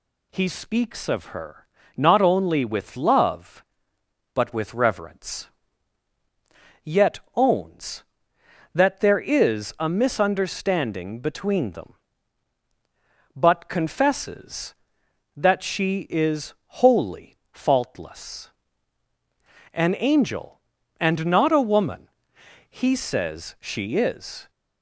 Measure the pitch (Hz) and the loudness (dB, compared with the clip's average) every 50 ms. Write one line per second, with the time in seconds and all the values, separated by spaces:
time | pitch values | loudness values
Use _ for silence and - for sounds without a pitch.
0 | _ _ _ _ _ _ _ - 185 180 - - - - 214 233 240 - - - | _ _ _ _ _ _ _ -4 -4 -4 -4 -10 -10 -4 -4 -4 -4 -4 -8 -10
1 | - - 127 104 - - - 90 80 76 76 - _ _ _ _ _ _ _ - | -4 -4 -4 -4 -4 -10 -12 -10 -12 -12 -16 -20 _ _ _ _ _ _ _ 2
2 | 135 160 190 208 202 175 180 190 190 180 165 147 127 110 110 101 - - - 123 | 4 6 6 6 6 4 4 2 0 0 0 0 0 0 -2 -4 -4 -6 -10 -4
3 | 139 196 269 254 135 90 80 85 87 - - - _ _ _ _ _ _ _ _ | 0 2 4 4 2 2 0 -6 -14 -20 -20 -20 _ _ _ _ _ _ _ _
4 | _ _ _ _ _ _ _ 127 120 - - 113 107 - - 117 123 113 98 85 | _ _ _ _ _ _ _ -4 -2 -2 -2 -6 -6 -6 -2 2 2 2 2 0
5 | 82 80 80 _ - - - - - _ _ _ _ _ _ _ _ _ _ _ | -14 -18 -18 _ -16 -14 -14 -14 -16 _ _ _ _ _ _ _ _ _ _ _
6 | _ _ _ _ _ _ _ _ _ _ _ - _ - _ _ _ 156 156 196 | _ _ _ _ _ _ _ _ _ _ _ -20 _ -20 _ _ _ -2 2 2
7 | 202 175 - - _ _ _ 233 262 262 175 101 82 82 80 - - - - - | 2 2 0 -6 _ _ _ 2 2 2 2 0 -2 -10 -18 -18 -16 -14 -14 -16
8 | _ _ _ _ _ _ _ _ _ _ - - - _ _ 156 185 190 - _ | _ _ _ _ _ _ _ _ _ _ -20 -20 -20 _ _ 2 2 2 2 _
9 | - 202 202 170 101 - 294 294 208 123 110 107 104 - - - 160 160 170 196 | 4 4 4 4 2 0 2 4 4 2 2 -2 -6 -10 -8 -6 -4 -2 0 0
10 | 247 262 - - 208 202 202 190 190 175 - - - 202 185 170 139 113 98 95 | 0 0 0 0 0 0 0 -2 -4 -4 -6 -6 -2 0 0 0 0 -2 -4 -6
11 | 87 95 107 120 127 151 - - - 202 202 185 131 98 82 - - - - _ | -8 -8 -10 -6 -6 -8 -6 -4 -4 -2 0 0 -2 -4 -6 -12 -16 -18 -20 _
12 | _ _ _ _ _ _ _ _ _ _ _ _ _ _ _ _ _ _ _ _ | _ _ _ _ _ _ _ _ _ _ _ _ _ _ _ _ _ _ _ _
13 | _ _ _ _ _ _ _ 135 147 170 175 - - - - 180 160 156 - - | _ _ _ _ _ _ _ 4 4 4 4 4 -4 -6 -2 -2 -2 -2 0 0
14 | 262 285 269 - - - - - - - - - - - _ _ _ _ _ _ | 0 0 0 -2 -10 -12 -14 -16 -16 -16 -14 -14 -14 -14 _ _ _ _ _ _
15 | _ _ _ _ _ _ _ 147 147 185 190 180 - - - - 196 190 190 196 | _ _ _ _ _ _ _ 2 2 2 2 2 -4 -10 -4 -2 -2 -2 -2 -4
16 | - - - 160 156 156 156 151 - - - _ _ _ - - - 254 254 202 | -6 -6 -2 -2 0 0 -2 -4 -8 -14 -20 _ _ _ -2 4 4 6 6 4
17 | 120 95 87 - - _ _ _ _ _ _ - - - 139 127 123 _ _ - | 0 -2 -8 -12 -16 _ _ _ _ _ _ -4 2 2 2 2 2 _ _ -18
18 | 80 76 - - - - - - - - _ _ _ _ _ _ _ _ _ _ | -18 -16 -18 -18 -18 -16 -16 -18 -20 -20 _ _ _ _ _ _ _ _ _ _
19 | _ _ _ _ _ _ _ _ _ _ _ - - _ - 160 165 170 180 - | _ _ _ _ _ _ _ _ _ _ _ -20 -20 _ -4 -2 0 0 0 0
20 | 202 269 302 302 233 - 110 85 - - _ _ _ _ _ _ _ _ _ _ | 0 2 4 2 2 0 -2 -8 -8 -12 _ _ _ _ _ _ _ _ _ _
21 | 175 160 165 156 160 175 175 185 254 320 320 294 254 214 208 208 196 131 87 - | 0 0 2 2 0 2 4 4 4 4 4 2 2 4 2 2 2 0 -6 -10
22 | - _ _ _ _ _ _ _ - - - - _ _ _ - - 254 269 - | -16 _ _ _ _ _ _ _ -20 -20 -20 -20 _ _ _ -2 0 0 0 -2
23 | - - - 110 90 80 78 82 - - - _ - - - 117 98 104 131 196 | -4 -4 -2 -2 -2 -2 -6 -8 -12 -16 -18 _ -14 -10 -6 -6 -6 -2 -2 -2
24 | 240 160 - - - - - - - _ _ _ _ _ _ _ | -2 -2 -4 -6 -14 -16 -16 -16 -20 _ _ _ _ _ _ _